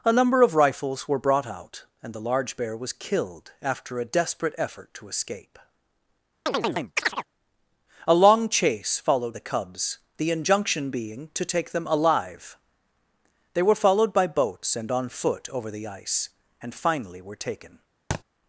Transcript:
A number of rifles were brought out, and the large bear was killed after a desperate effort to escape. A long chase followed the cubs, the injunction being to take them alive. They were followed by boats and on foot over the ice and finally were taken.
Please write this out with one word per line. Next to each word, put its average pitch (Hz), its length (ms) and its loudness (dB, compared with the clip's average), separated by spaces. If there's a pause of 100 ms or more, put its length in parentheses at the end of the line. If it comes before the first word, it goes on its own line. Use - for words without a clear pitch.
A 233 100 4
number 254 280 6
of 196 140 6
rifles 139 520 2
were 139 120 0
brought 135 260 4
out, 92 400 -14 (160)
and 120 100 -12
the 107 100 -10
large 123 360 -2
bear 113 180 -4
was 117 160 -8
killed 98 600 -6 (100)
after 127 380 -6
a 120 60 -2
desperate 165 520 -2
effort 123 380 -8
to 107 120 -16
escape. - 520 -10 (2500)
A 170 60 4
long 208 340 6
chase 123 520 -2
followed 120 360 0
the 107 80 -10
cubs, 95 600 -6 (180)
the 160 120 -2
injunction 165 600 0
being 120 420 -8
to 175 140 -4
take 170 240 -2
them 170 160 -4
alive. 147 720 0 (960)
They 175 80 0
were 208 120 6
followed 202 380 4
by 185 140 4
boats 131 500 -2
and 113 160 -6
on 127 160 -2
foot - 400 -4
over 113 220 -6
the 107 160 -8
ice 98 420 -6 (340)
and 120 120 -10
finally 104 480 -4
were 101 140 -12
taken. - 420 -10 (720)